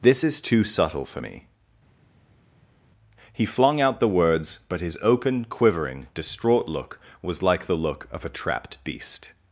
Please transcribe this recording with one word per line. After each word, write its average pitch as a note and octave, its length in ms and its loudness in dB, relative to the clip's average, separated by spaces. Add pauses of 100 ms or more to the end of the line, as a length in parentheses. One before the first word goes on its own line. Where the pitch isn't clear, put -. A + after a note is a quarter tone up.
"This C3+ 220 6
is D3 160 0
too A2+ 240 2
subtle D2+ 400 0
for - 180 -12
me!" G#1+ 260 -14 (1900)
He A2+ 140 0
flung C#3+ 340 2
out C3+ 220 2
the A2+ 80 4
words, E2 580 2
but E2+ 140 -4
his E2 200 -6
open, B2 440 0
quivering, D#2 680 0
distraught - 540 0
look D2 320 -10 (220)
was F2 200 -6
like F2+ 240 2
the F2 120 0
look D2+ 340 -6
of - 140 -12
a C#2 40 -8
trapped - 540 -8
beast. - 480 -10 (200)